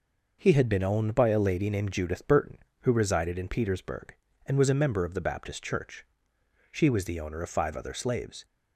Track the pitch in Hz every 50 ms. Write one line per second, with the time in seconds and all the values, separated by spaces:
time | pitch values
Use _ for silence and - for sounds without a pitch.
0 | _ _ _ _ _ _ _ _ - 202 156 143 131 113 101 95 95 95 104 110
1 | 110 107 110 - 123 113 107 107 101 98 90 87 101 104 104 101 104 98 92 101
2 | 90 85 90 - - - 143 147 - - - - - _ _ _ - 127 120 113
3 | 107 95 95 82 85 87 87 92 92 90 - 131 117 95 92 90 - - 64 -
4 | - - - _ _ _ _ _ _ - 135 139 139 131 135 139 151 139 104 98
5 | 87 85 90 95 76 76 69 - - - 69 - - - 135 - - - - -
6 | - _ _ _ _ _ _ _ _ _ _ _ _ _ - - 165 147 120 101
7 | 90 - 87 82 76 76 78 80 85 - - 95 82 78 67 65 62 65 65 -
8 | - 123 123 92 - - - - - _ _ _ _ _ _